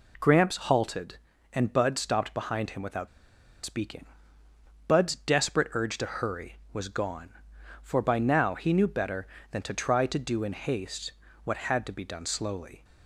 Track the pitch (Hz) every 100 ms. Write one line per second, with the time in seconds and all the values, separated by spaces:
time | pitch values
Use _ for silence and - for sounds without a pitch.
0 | _ - - 156 180 - - 127 113 95
1 | 90 - _ _ _ 131 120 131 123 135
2 | - 110 - - - 110 107 - 98 92
3 | 92 - - - - - - - - -
4 | - - - - - - - - - 160
5 | 180 - - 143 - 160 - 117 113 -
6 | - - 113 87 87 - - - 95 -
7 | 101 82 87 - - - - - - 135
8 | 117 117 120 151 110 87 165 175 196 120
9 | 95 95 - - - 107 - 104 - 123
10 | 131 151 127 113 107 95 - 117 95 -
11 | - - - - - 110 - 127 107 98
12 | 92 85 85 - 107 95 82 - - -